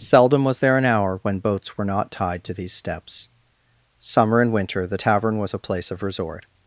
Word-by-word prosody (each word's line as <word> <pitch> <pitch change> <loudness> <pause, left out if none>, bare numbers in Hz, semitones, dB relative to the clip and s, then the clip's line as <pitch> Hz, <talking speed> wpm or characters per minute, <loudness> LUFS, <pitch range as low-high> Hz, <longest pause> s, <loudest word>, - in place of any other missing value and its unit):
Seldom 125 +4 +6
was 130 -2 +1
there 130 -1 +4
an 130 - +2
hour 100 -6 +1
when 100 -2 -2
boats 100 0 -3
were 105 - -4
not 100 +1 -2
tied 90 -2 -4
to - - -1
these 90 -2 -6
steps. - - -1 0.7
Summer 115 +1 +3
and 120 -1 +4
winter 95 -3 -2
the 95 - -4
tavern 110 +2 +1
was 100 - -2
a - - -7
place 90 -2 -2
of 95 +1 -9
resort. 95 -1 -6
105 Hz, 205 wpm, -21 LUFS, 95-115 Hz, 0.7 s, Seldom